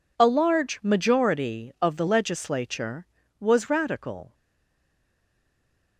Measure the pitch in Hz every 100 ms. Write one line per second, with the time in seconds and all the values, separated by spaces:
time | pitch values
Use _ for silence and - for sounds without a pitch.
0 | _ - 240 262 330 320 277 - 202 202
1 | 214 254 233 147 131 113 117 _ 170 156
2 | 170 220 - 175 - 135 120 - 113 131
3 | - _ _ _ 208 233 220 302 311 151
4 | 131 92 - _ _ _ _ _ _ _
5 | _ _ _ _ _ _ _ _ _